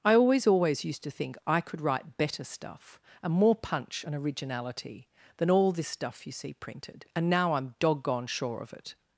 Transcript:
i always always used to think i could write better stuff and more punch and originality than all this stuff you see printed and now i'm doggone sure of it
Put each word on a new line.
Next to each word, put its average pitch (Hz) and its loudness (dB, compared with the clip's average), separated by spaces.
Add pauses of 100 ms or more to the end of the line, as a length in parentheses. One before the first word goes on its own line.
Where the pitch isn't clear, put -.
i 214 6
always 247 6
always 175 4
used 160 -6
to 147 -6
think 131 -8
i 165 2
could - -10
write 147 -2
better 151 -2
stuff - -14 (220)
and 175 -2
more 202 6
punch - -4
and 147 -4
originality 131 -6 (300)
than 175 2
all 190 6
this 165 -4
stuff - -6
you 120 -10
see 139 -10
printed - -16 (120)
and 170 0
now 175 2
i'm 131 -4
doggone 135 0
sure 120 -6
of 113 -12
it - -16 (240)